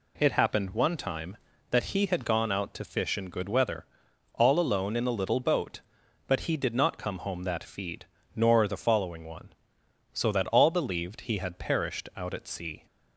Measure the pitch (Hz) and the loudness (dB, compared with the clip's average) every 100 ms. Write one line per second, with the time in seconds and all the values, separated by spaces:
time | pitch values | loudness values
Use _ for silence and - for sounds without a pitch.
0 | _ - 147 - 117 107 98 104 147 165 | _ 0 2 4 2 2 -2 0 0 0
1 | - 80 82 101 _ _ _ 123 - 190 | -6 -6 -8 -12 _ _ _ 0 2 0
2 | 202 165 120 110 110 101 98 - 104 113 | 2 0 0 0 2 0 -2 -6 -6 -4
3 | 92 - 95 92 95 120 127 80 - _ | -2 -4 -4 -6 0 0 0 -4 -12 _
4 | _ _ _ - 131 156 156 98 101 117 | _ _ _ 4 4 4 2 2 0 0
5 | 123 110 95 123 123 135 - - _ _ | -2 -2 0 0 2 0 -2 -12 _ _
6 | _ _ - - - 156 131 117 156 - | _ _ -2 -2 0 -2 0 2 0 0
7 | 107 95 101 90 90 85 - - 90 85 | -6 -4 -6 -4 -4 -4 -6 -10 -8 -10
8 | - _ _ 110 113 117 104 98 - 110 | -16 _ _ 2 6 6 4 0 2 2
9 | 92 82 80 80 - _ _ _ _ _ | 0 -8 -10 -12 -14 _ _ _ _ _
10 | _ - 113 98 92 117 151 170 127 87 | _ -2 0 0 4 6 6 4 -2 -4
11 | 87 107 - 104 95 87 - 127 82 - | -4 -8 -4 -4 -4 -6 -4 -2 -2 -6
12 | - - 90 85 - - 85 78 _ _ | -10 -8 -6 -6 -8 -10 -10 -12 _ _
13 | _ | _